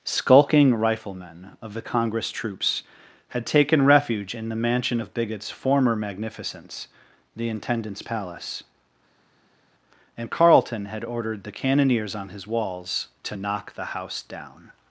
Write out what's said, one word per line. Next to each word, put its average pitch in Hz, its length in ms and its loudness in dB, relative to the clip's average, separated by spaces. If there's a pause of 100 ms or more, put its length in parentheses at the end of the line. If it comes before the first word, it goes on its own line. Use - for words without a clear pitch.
Skulking 139 720 6
riflemen 95 760 -4 (100)
of 107 120 -12
the 110 80 -6
Congress 113 500 -2
troops - 520 -4 (460)
had 123 160 -4
taken 147 400 4
refuge 123 500 4
in 110 140 -6
the 113 60 -4
mansion 120 440 0
of 107 160 -4
Bigot's 110 380 -4
former 131 460 2
magnificence, 101 880 -8 (480)
the 117 140 -4
Intendant's 110 540 -4
Palace, 95 600 -8 (1500)
and 120 120 -8
Carleton 135 560 4
had 104 180 -8
ordered 110 400 -6
the 101 80 -10
cannoneers 127 640 0
on 98 140 -8
his 98 180 -12
walls 98 600 -4 (160)
to - 120 -8
knock 101 420 -6
the 92 100 -8
house 92 380 -8
down. 78 480 -16 (200)